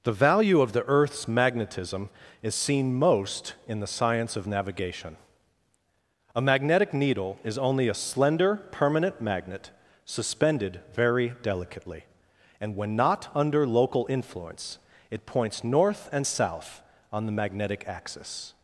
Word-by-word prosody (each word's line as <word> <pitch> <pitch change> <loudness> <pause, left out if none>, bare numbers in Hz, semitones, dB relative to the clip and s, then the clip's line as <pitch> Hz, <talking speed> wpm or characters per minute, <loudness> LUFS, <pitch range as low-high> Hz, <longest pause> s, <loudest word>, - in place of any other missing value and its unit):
The 120 - +1
value 170 - +6
of 125 -6 +1
the 120 - +1
earth's 145 +1 +2
magnetism 110 -5 -1 0.3
is 110 -1 -3
seen 135 -3 +1
most 125 - +2
in 110 -2 -6
the 100 - -6
science 115 -1 0
of 105 -2 -7
navigation. 100 -3 -5 1.2
A 115 - +1
magnetic 145 +9 +4
needle 125 - -1
is 110 +1 -5
only 130 -1 +1
a 110 - +1
slender 145 - +2 0.2
permanent 155 +3 +1
magnet 95 -3 -5 0.3
suspended 120 - -1 0.2
very 120 0 +2
delicately, 90 -4 -7 0.5
and 105 0 -7
when 105 +1 -4
not 155 - +2
under 145 0 +2
local 120 +1 +2
influence 115 -10 -7 0.3
it 110 0 -10
points 115 -3 -2
north 170 - +2
and 140 -1 -1
south - - -2 0.3
on 105 +1 -4
the 110 - -4
magnetic 100 -1 -3
axis. - - -10
120 Hz, 130 wpm, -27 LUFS, 105-140 Hz, 1.2 s, value